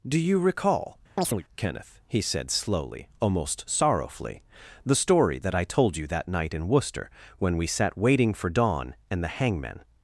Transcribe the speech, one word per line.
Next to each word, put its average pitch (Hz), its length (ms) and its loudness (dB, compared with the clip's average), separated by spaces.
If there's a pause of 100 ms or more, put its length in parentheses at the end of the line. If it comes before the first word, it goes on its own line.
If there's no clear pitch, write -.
"Do 139 100 0
you 180 220 2
recall, 180 580 0 (580)
Kenneth," - 520 -6
he 107 160 0
said 65 260 -4
slowly, 67 580 -4 (140)
almost 90 480 0
sorrowfully, 92 720 0 (420)
"the 131 120 4
story 131 440 4
that 90 160 -2
I 90 120 0
told 101 320 2
you 76 100 -6
that 82 220 -4
night 80 240 -2
in 82 160 -4
Worcester, - 400 0 (300)
when 90 180 2
we 82 100 0
sat - 300 -2
waiting 117 360 2
for 92 160 -4
dawn 85 460 0 (140)
and 87 120 -2
the 82 140 -4
hangman?" 73 460 -2 (220)